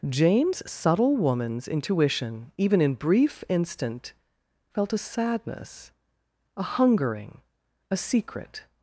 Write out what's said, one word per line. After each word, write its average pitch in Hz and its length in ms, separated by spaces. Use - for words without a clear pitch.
Jane's 190 560
subtle 233 520
woman's 123 500
intuition, 139 880
even 196 240
in 139 140
brief 196 540
instant, 147 640
felt 202 200
a 220 40
sadness, - 960
a 196 80
hungering, 143 800
a 196 60
secret. - 680